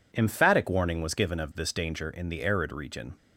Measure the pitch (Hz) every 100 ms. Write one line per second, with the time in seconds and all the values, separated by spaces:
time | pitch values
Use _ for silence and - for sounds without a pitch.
0 | _ - 110 - 170 196 95 92 87 82
1 | 80 - 92 85 76 76 80 - 82 78
2 | 78 - 87 82 95 101 76 69 69 -
3 | 60 - _